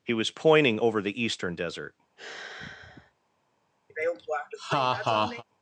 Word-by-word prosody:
He 120 - -1
was 110 -2 -1
pointing 155 -8 +5
over 110 -1 +1
the 100 +4 -3
eastern 110 -5 -3
desert. - - -8
110 Hz, 75 wpm, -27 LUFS, 110-120 Hz, -, pointing